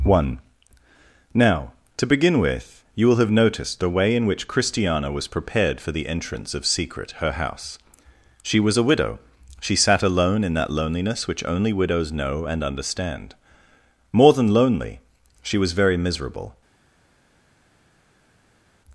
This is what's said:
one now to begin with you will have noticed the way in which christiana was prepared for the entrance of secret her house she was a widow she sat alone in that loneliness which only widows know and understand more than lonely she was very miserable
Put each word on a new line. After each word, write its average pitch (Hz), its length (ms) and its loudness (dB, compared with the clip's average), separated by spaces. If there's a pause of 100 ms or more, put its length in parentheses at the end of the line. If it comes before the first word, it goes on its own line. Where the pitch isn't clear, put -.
one 76 360 2 (920)
now 98 420 2 (240)
to 127 100 -2
begin 147 320 2
with 65 420 -2 (140)
you 110 120 2
will 120 100 6
have 117 120 2
noticed 107 500 2
the 90 100 0
way 95 260 2
in 117 100 -2
which 95 220 -2
christiana 82 640 -2
was 71 160 -6
prepared 82 520 -2
for - 120 -8
the 78 160 -6
entrance 69 480 -8
of 69 100 -8
secret - 520 -6
her 78 160 -2
house - 440 -8 (640)
she - 180 0
was 104 180 2
a 120 60 2
widow 78 360 0 (400)
she - 160 -2
sat 98 260 2
alone 92 420 2
in 85 120 -2
that 80 160 -2
loneliness 82 560 -4
which - 180 -6
only 95 260 0
widows 87 400 0
know 73 360 -4
and 80 160 -4
understand 69 720 -8 (760)
more 135 220 10
than 117 200 2
lonely 90 480 0 (420)
she - 160 -2
was 92 140 0
very 92 240 2
miserable 78 580 -6 (2500)